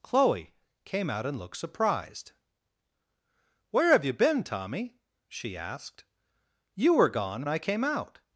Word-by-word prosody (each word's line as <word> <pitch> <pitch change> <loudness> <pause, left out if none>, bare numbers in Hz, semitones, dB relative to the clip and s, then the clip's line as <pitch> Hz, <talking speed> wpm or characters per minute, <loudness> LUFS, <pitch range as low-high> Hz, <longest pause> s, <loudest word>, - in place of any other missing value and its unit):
Chloe 270 +1 +2 0.3
came 195 -3 -3
out 130 - -4
and 140 0 -3
looked 90 -5 -11
surprised. 205 +6 -2 1.4
"Where 340 - +4
have 235 - +8
you 135 -2 -1
been, 270 - +3
Tommy?" 130 - -6 0.3
she - - -8
asked. - - -10 0.7
"You 340 +1 +4
were - - +7
gone 105 +1 -4
I 155 +2 0
came 200 +10 -1
out." 295 0 -3
185 Hz, 135 wpm, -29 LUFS, -, 1.4 s, have